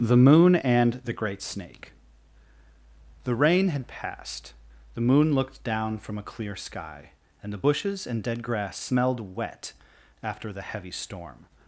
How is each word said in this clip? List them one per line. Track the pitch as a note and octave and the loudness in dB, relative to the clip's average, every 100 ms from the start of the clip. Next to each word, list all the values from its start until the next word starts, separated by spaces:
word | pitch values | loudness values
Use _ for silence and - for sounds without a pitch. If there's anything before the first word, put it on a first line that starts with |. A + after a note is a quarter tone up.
THE | A2+ B2 | 6 8
MOON | C3 D#3 F3+ | 10 10 8
AND | F3+ C3 A#2+ A#2+ B2 | 4 4 4 2 0
THE | - | -8
GREAT | A2+ G#2+ G2 | -6 -6 -6
SNAKE | - G2+ E2+ A1 - _ _ _ _ _ _ _ - _ - - - - | -8 -10 -10 -16 -20 _ _ _ _ _ _ _ -20 _ -20 -20 -20 -10
THE | B2+ | -4
rain | A#2+ D3+ F3+ F#3+ | 2 4 4 2
had | C#3+ A#2+ | -2 -8
passed; | - F#2 - - - - - - - - | -10 -10 -10 -12 -12 -14 -20 -20 -20 -14
the | - | -2
moon | A#2+ C#3 D#3 | 4 4 4
looked | C#3 A#2+ - | 2 -2 -6
down | B2 A2 A2 G#2+ | -4 -2 -2 -4
from | - G#2+ | -6 -8
a | |
clear | G2+ - G#2 | -8 -8 -8
sky, | G2+ - F#2+ D#2+ D2 D2 _ _ _ | -8 -10 -10 -12 -14 -20 _ _ _
and | G#2 | -10
the | G#2 | -2
bushes | C#3 C#3+ G3 G3 - | 0 0 -4 -6 -6
and | A#2 | -4
dead | A#2 A#2 | -4 -6
grass | A#2 A2 G2 - | -4 -4 -4 -8
smelled | - B2+ B2+ A#2+ G2 | -2 0 0 -2 -8
wet, | F#2 G2+ - - - - _ _ _ | -6 -8 -8 -16 -16 -20 _ _ _
after | A2 G#2 G#2+ | -10 -8 -10
the | G2 | -10
heavy | - G#2 F2+ | -10 -10 -10
storm. | - - F#2+ E2 A#1+ - _ | -12 -12 -12 -14 -18 -20 _